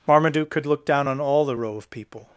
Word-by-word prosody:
Marmaduke 155 0 +4
could 155 -2 -3
look 150 0 -1
down 140 -1 +1
on 135 +2 -2
all 145 +1 +2
the 130 -4 -4
row 110 -2 -6
of 105 0 -14
people. 110 -2 -16
145 Hz, 255 wpm, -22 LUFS, 120-150 Hz, -, Marmaduke